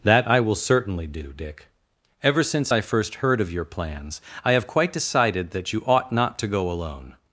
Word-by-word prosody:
"That 115 +4 +6
I 125 +2 +5
will 110 -3 +1
certainly 100 -9 0
do, 75 -2 -12
Dick. 75 0 -13 0.6
Ever 145 +4 +4
since 145 -3 -1
I 115 -3 +3
first 110 0 -2
heard 130 -2 +1
of 95 -5 -2
your 85 -1 -5
plans, 75 -2 -9 0.2
I 125 - +3
have 125 -4 +2
quite 160 +2 +1
decided 110 - 0
that 95 -1 -5
you 110 - -4
ought 130 0 +3
not 120 +1 0
to 110 - -2
go 100 -3 -2
alone. 75 -7 -9
105 Hz, 205 wpm, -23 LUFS, 85-125 Hz, 0.6 s, That